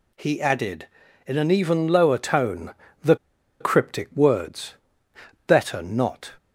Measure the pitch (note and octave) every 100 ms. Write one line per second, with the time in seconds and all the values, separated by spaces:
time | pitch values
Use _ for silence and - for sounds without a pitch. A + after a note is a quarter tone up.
0 | _ _ D3 D3 D3 C3 A2 E2+ - _
1 | _ _ - C#3+ D3+ G3 E3 E3 D#3+ F3
2 | E3 B2 - D3+ A#2+ F2 D#2+ - - _
3 | C#3+ D#3+ _ _ _ _ - - - -
4 | - - C#3+ G#2+ E2 - - _ _ _
5 | _ - - _ - D#3 - F#2+ E2+ A2
6 | A#2+ - - - _